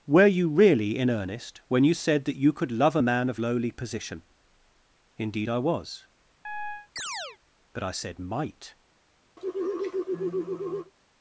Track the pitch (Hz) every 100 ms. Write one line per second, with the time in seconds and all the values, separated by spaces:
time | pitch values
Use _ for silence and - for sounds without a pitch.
0 | - 156 208 180 170 151 208 127 104 120
1 | 127 117 92 113 - - _ 127 143 170
2 | - 147 139 135 143 151 165 113 151 151
3 | 123 123 127 117 117 120 117 - 120 110
4 | - 82 _ _ _ _ _ _ _ _
5 | _ - 110 107 107 120 143 139 80 -
6 | _ _ _ _ - 831 831 831 831 -
7 | 1077 807 587 403 _ _ _ 117 95 -
8 | 101 85 90 117 160 - - _ _ _
9 | _ _ _ - 381 392 359 349 392 381
10 | 370 349 349 370 339 370 403 - - _
11 | _ _